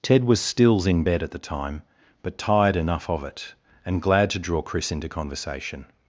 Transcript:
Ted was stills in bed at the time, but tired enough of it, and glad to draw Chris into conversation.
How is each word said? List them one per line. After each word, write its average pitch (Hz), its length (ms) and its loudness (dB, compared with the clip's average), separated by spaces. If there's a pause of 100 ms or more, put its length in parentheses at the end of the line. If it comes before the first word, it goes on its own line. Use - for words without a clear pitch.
Ted 131 220 4
was 120 180 4
stills 113 460 4
in 87 160 4
bed 85 200 0
at 78 100 -8
the 80 80 -12
time, 73 420 -8 (400)
but - 160 -8
tired 101 380 2
enough 82 340 -2
of 78 140 -4
it, - 300 -14 (320)
and 90 160 -2
glad 98 280 4
to 95 100 -4
draw 85 220 -2
Chris - 300 -6
into 78 180 -6
conversation. 71 760 -10 (220)